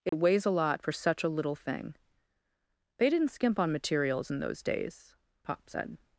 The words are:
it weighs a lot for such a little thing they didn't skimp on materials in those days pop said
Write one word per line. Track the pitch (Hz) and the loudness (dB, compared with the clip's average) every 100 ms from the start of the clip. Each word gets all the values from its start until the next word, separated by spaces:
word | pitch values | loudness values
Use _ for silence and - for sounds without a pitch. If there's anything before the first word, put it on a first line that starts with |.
it | - 156 | -2 2
weighs | 175 202 | 4 4
a | 202 | 2
lot | 180 156 - | 2 0 0
for | - | -4
such | - 170 160 | 0 0 0
a | 165 | -2
little | 156 151 147 | -2 -4 -4
thing | - 71 - - _ _ _ _ _ _ _ _ _ - | -6 -6 -8 -14 _ _ _ _ _ _ _ _ _ 0
they | 262 | 2
didn't | 330 302 | 4 0
skimp | - 247 202 | 2 0 2
on | 170 | 0
materials | 151 - 151 139 131 - | 0 0 0 2 -2 -4
in | 139 | -4
those | 60 - | -4 -4
days | - - - - - _ _ _ | -4 -4 -6 -10 -20 _ _ _
pop | - 175 _ | -10 -10 _
said | - - - _ | -8 -8 -12 _